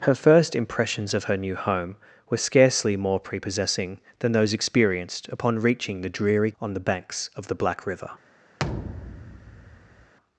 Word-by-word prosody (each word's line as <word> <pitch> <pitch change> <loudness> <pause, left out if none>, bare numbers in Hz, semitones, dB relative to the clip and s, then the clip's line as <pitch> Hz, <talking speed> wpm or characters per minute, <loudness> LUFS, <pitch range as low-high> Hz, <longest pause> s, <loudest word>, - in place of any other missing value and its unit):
Her 140 - +5
first 155 +4 +6
impressions 110 -3 -2
of 105 - -1
her 100 - 0
new 95 -1 -5
home 95 -1 -3 0.3
were 115 - -1
scarcely 130 -5 +5
more 95 -1 0
prepossessing 95 -1 -3 0.2
than 120 - 0
those 110 -2 +3
experienced 105 -5 +1
upon 120 -2 -1
reaching 115 -4 0
the 95 - -5
dreary 105 +3 +1
on 110 -3 -6
the 95 - -5
banks 90 0 -4
of - - -12
the - - -3
Black - - -3
river. - - -7
105 Hz, 145 wpm, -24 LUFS, 95-115 Hz, 0.3 s, first